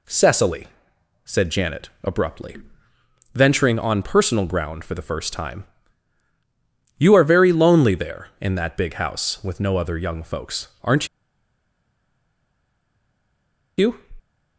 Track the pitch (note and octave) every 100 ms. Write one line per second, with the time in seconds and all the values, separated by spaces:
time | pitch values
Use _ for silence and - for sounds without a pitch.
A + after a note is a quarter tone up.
0 | _ - F#3 - G2+ D#2+ - _ _ _
1 | _ _ - - F2 G2 F2 - - _
2 | - - D#2+ - - - - _ _ _
3 | _ _ _ A#2+ C3+ C#3 C3 A2+ A2+ G#2
4 | - G3+ G3+ A2 F2+ F2 D2+ D#2+ - E2+
5 | - D#2+ - - D2+ D#2 - _ _ _
6 | _ _ _ _ _ _ _ _ _ _
7 | D#3+ G3+ D3 F3 F#3 E3 E3 E3+ B2 F2
8 | D#2+ - - _ G2 F#2 E2+ - F2 -
9 | D#2+ - - - G2 E2+ G2+ F#2 E2+ E2
10 | F2 E2 D#2 D2 A#1+ - - _ - C#3+
11 | - _ _ _ _ _ _ _ _ _
12 | _ _ _ _ _ _ _ _ _ _
13 | _ _ _ _ _ _ _ - G#3+ -
14 | _ - _ _ _